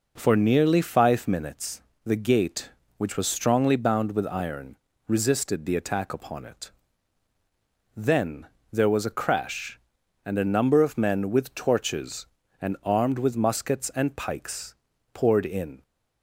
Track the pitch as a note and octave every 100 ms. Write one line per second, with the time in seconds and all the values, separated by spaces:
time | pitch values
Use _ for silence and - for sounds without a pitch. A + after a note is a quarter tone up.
0 | _ - B2+ A2 G#2+ C3 D#3 E3+ E3 B2
1 | A#2+ B2 - F2+ D2+ - - - _ _
2 | A2+ A2 G#2+ B2 F2 - - _ _ _
3 | G#2 - F#2 - A#2+ B2 C3+ C3+ A#2 A2
4 | G#2+ G#2+ G2 F#2 F2 C#2+ C2 C2 _ _
5 | - A2+ A2+ C#3 - F2 D#2 F2 - G2+
6 | F#2+ D#2 - D2 A#1+ - - _ _ _
7 | _ _ _ _ _ _ _ _ _ -
8 | A2 D#3 F2 C#2+ - _ _ A2 G#2+ G#2+
9 | G#2+ - - G2+ B1 - - - _ _
10 | _ _ G2+ G2+ G2 G#2 B2+ D3 D3+ -
11 | G#2+ G2 G2 B2 C3 - - A#2 - D#2+
12 | B1+ - - _ _ _ F#2+ F#2+ G2 G#2
13 | B2 B2+ C3 A#2 A2+ A2+ - C3 - C3
14 | C#3 - - D2+ - - - _ _ _
15 | _ - B2 G#2+ F#2 F#2+ D#2+ C2+ _ _
16 | _ _